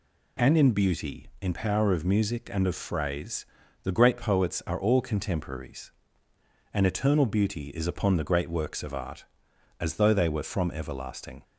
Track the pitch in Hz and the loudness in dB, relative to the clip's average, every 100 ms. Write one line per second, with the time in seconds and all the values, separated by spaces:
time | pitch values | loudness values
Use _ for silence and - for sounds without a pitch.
0 | _ _ _ - 120 160 139 101 98 85 | _ _ _ 0 4 6 6 6 2 2
1 | 76 65 - - 92 85 110 104 107 87 | -4 -8 -16 -6 -4 -2 0 2 4 2
2 | 85 101 107 120 - 101 92 87 - 82 | 2 2 2 -4 -4 0 0 -2 -4 -4
3 | 73 71 95 - - _ _ _ - 92 | -2 -4 -6 -10 -12 _ _ _ -4 4
4 | 123 123 - 95 90 - - 87 101 127 | 4 2 0 0 0 -4 -6 -2 0 0
5 | - 104 98 82 69 65 64 - - _ | 0 -4 -2 -4 -4 -10 -12 -16 -20 _
6 | _ _ _ _ _ _ _ 104 95 - | _ _ _ _ _ _ _ 2 2 2
7 | 139 151 123 104 101 - 71 - 80 - | 2 2 2 2 0 -2 -8 -4 -4 0
8 | 101 90 76 90 78 85 76 - 73 67 | 2 2 2 0 0 -4 -4 -6 -8 -8
9 | 65 71 - _ _ _ _ _ 82 - | -8 -12 -18 _ _ _ _ _ -6 2
10 | 107 98 85 76 - 98 90 76 78 67 | 4 4 2 0 -4 -2 -2 -2 -6 -6
11 | 65 - - 67 _ | -8 -10 -14 -16 _